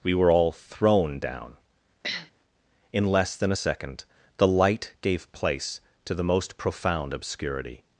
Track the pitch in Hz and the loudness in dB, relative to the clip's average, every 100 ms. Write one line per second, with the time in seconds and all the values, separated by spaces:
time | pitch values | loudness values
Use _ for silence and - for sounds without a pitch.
0 | 92 90 87 85 82 - - - 107 104 | 0 4 6 6 4 -2 -20 2 4 4
1 | 80 71 65 64 58 64 _ _ _ _ | 2 -4 -8 -8 -14 -18 _ _ _ _
2 | - - - _ _ _ _ _ _ 104 | -10 -10 -14 _ _ _ _ _ _ -2
3 | 101 95 92 - 98 95 - 73 71 69 | 2 2 0 -2 -2 0 -2 -4 -10 -14
4 | - _ _ - 95 92 95 110 - _ | -20 _ _ 2 4 6 2 2 -8 _
5 | 98 90 - - 87 69 - - _ _ | -4 -4 -6 -6 -4 -4 -8 -12 _ _
6 | - 90 87 92 - - - - 92 82 | -8 -4 0 0 0 -6 -6 -2 -4 -2
7 | 71 67 - - 73 67 62 60 _ | -4 -8 -10 -8 -6 -6 -10 -16 _